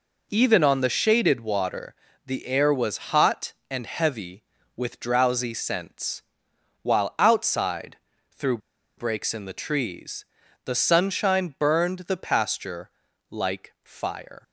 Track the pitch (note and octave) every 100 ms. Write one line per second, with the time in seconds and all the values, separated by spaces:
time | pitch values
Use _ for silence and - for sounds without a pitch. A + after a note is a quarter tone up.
0 | _ _ _ G3+ B3 G#3 D3 C3+ C3 -
1 | A3 A#3 F#3 B2 A2+ G2+ F#2 - - _
2 | _ _ - C3 - C3 D3 C#3 A2+ -
3 | - D3+ F3 - - _ _ C3 - -
4 | D#3+ A#2+ F2 G2 _ _ _ - B2 -
5 | A#2+ A#2+ B2+ B2 B2 A2+ - G2 E2+ -
6 | - - _ _ _ _ _ _ A#2+ A2
7 | G2+ - G3+ A3+ - - F#2+ F2 - -
8 | _ _ _ _ C3+ A#2 _ _ _ _
9 | A#2+ A2 - A2+ G2 - - D3 A2+ F2
10 | - - - _ _ _ - B2 - E3+
11 | G3 - G3+ F#3+ F3+ - D3+ D#3+ F3 F#3
12 | F3+ F#3 - B2 G#2+ - G2 F2 F2+ _
13 | _ _ _ A2 F#2+ G2 - _ _ -
14 | F#2 F2+ - - _